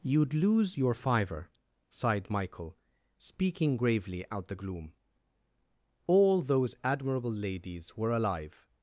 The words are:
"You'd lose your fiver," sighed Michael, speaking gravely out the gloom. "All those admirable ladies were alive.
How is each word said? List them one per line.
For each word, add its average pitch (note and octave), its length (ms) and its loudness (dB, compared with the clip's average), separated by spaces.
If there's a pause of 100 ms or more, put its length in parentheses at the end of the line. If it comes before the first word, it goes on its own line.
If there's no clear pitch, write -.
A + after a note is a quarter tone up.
"You'd C#3 300 2
lose G3+ 460 2
your B2 160 2
fiver," G2 560 -2 (400)
sighed G#2 380 -2
Michael, F#2 460 -6 (420)
speaking E3 600 0
gravely G2+ 540 0
out G2+ 160 -6
the G2 80 -6
gloom. F2+ 380 -8 (1120)
"All F#3+ 340 6
those C3 440 0
admirable C3 480 -2
ladies F#2 640 -6
were A2 160 0
alive. F#2+ 560 -2 (140)